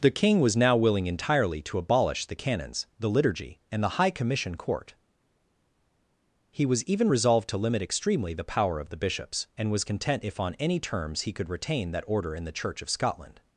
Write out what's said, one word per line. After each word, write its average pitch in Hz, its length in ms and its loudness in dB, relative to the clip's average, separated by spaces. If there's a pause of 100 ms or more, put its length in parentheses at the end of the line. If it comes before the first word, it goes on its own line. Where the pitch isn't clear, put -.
The 139 100 6
king 208 280 4
was 117 180 4
now 123 180 6
willing 107 300 4
entirely 90 560 0
to - 160 -6
abolish 92 480 2
the - 160 -10
canons, 90 460 -4 (100)
the 110 120 -2
liturgy, 107 500 0 (120)
and 107 120 0
the 104 180 0
high 190 80 4
commission 127 480 -4
court. - 380 -4 (1600)
He 143 160 0
was 123 180 2
even 202 240 2
resolved 117 440 4
to 98 80 -2
limit 110 240 0
extremely 104 520 0
the 82 160 -8
power 90 300 0
of 73 100 -10
the 87 60 -8
bishops, - 500 -4 (100)
and 110 140 -2
was 104 140 0
content 123 420 -2
if 107 160 -6
on 98 200 -2
any 170 180 0
terms 78 440 -4
he 104 100 -4
could 85 160 -6
retain 92 420 -4
that 82 160 -4
order 85 300 0
in 82 80 -6
the 80 80 -8
church - 280 -6
of - 80 -10
Scotland. - 520 -4 (160)